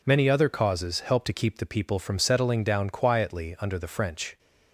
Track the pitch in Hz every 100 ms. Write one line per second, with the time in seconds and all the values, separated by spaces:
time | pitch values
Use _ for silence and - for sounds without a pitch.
0 | - 139 135 143 151 - 107 90 87 87
1 | - 127 - - 110 - - 110 95 98
2 | - 98 - 127 123 117 104 101 101 -
3 | 123 117 104 87 82 87 101 92 85 -
4 | 98 82 - - _ _ _